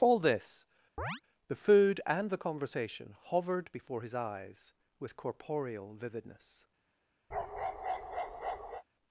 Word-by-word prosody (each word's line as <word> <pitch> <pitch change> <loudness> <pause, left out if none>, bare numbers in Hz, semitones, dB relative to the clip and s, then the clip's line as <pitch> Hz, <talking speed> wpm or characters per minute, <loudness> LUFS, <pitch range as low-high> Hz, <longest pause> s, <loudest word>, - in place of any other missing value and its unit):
All 245 -1 +10
this, - - +2 0.8
the - - -3
food 200 -1 +8
and 205 +2 +2
the 190 - +1
conversation, 140 - -4
hovered 180 +3 0
before 125 -1 -7
his 120 +1 -7
eyes 100 -5 -6 0.3
with - - -9
corporeal 115 -9 -5
vividness. 115 +1 -10
135 Hz, 90 wpm, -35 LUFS, 115-185 Hz, 0.8 s, All